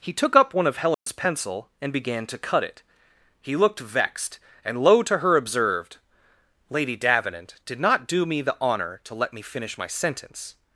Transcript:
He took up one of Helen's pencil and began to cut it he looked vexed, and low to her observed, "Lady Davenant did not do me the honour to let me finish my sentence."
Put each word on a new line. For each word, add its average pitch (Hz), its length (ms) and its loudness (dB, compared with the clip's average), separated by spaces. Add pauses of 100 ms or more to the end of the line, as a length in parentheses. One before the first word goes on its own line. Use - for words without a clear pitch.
He - 100 -8
took 302 240 0
up 262 180 8
one 175 140 2
of 135 100 0
Helen's - 360 -2
pencil 113 560 -4 (100)
and 139 140 -6
began 117 340 -4
to 123 100 -10
cut - 280 -2
it - 180 -16 (580)
he 139 140 -6
looked 208 240 2
vexed, 113 600 -4 (240)
and 120 200 -4
low 208 200 8
to 202 140 0
her 170 180 2
observed, 107 640 0 (720)
"Lady 135 260 -2
Davenant 101 600 0 (100)
did 123 140 -10
not 151 280 2
do 175 180 0
me 156 160 -2
the - 200 -2
honour 98 420 -2
to - 120 -14
let 117 180 -2
me 113 80 -12
finish 113 360 -8
my 92 100 -6
sentence." - 680 -8 (200)